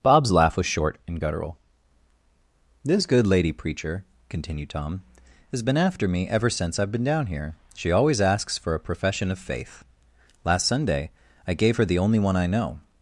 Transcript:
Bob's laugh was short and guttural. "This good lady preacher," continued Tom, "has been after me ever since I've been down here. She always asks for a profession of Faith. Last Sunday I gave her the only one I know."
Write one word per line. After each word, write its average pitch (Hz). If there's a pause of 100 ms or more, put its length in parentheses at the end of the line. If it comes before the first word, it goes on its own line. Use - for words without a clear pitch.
Bob's 135
laugh 80
was 90
short 78 (100)
and 82
guttural. 78 (1300)
"This 180
good 123
lady 90
preacher," 80 (240)
continued 76
Tom, 80 (480)
"has 123
been 131
after 175
me 90
ever 110
since 85
I've 101
been 120
down 143
here. 78 (180)
She -
always 117
asks 98
for 80
a -
profession 95
of 92
Faith. - (600)
Last 87
Sunday 95 (380)
I 90
gave 110
her 113
the 87
only 107
one 98
I 90
know." 87 (220)